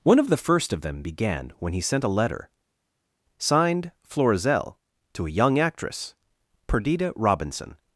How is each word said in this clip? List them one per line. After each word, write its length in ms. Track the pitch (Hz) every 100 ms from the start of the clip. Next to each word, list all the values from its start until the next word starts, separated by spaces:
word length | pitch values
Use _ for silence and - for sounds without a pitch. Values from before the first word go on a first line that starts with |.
One 140 | 151 254
of 120 | 277
the 80 | 151
first 360 | - 170 -
of 80 | 85
them 220 | 78 71
began 520 | 73 80 110 73 64 -
when 160 | 87
he 60 | 90
sent 240 | - 135
a 100 | 120
letter, 360 | 98 113 - - _ _ _ _ _ _ _ _ _
signed 520 | - 147 170 175 175 _
"Florizel," 760 | _ - 127 98 117 123 - - _ _ _
to 120 | - 80
a 100 | 82
young 220 | 127 135
actress, 560 | 160 - - - - _ _ _ _ _ -
"Perdita" 440 | 117 110 170 180 -
Robinson. 640 | 110 90 76 - - - _